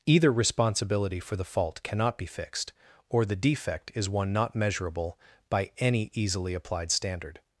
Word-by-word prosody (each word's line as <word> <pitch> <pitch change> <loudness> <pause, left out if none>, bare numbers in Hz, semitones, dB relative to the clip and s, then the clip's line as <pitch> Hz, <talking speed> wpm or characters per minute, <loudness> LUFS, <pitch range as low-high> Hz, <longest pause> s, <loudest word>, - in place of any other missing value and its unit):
Either 160 -1 +8
responsibility 105 -4 +2
for 95 +4 -6
the 95 - -3
fault 90 -1 -2
cannot 110 +3 0
be 95 - -6
fixed, 85 - -5 0.4
or 115 -1 +4
the 105 0 -2
defect 140 +9 0
is 105 -5 -1
one 100 -1 0
not 110 +3 +1
measurable 90 -6 -2 0.3
by 95 -1 +1
any 120 -4 +2
easily 95 -4 -1
applied 90 -2 -5
standard. 90 -3 -1
100 Hz, 160 wpm, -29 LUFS, 90-115 Hz, 0.4 s, Either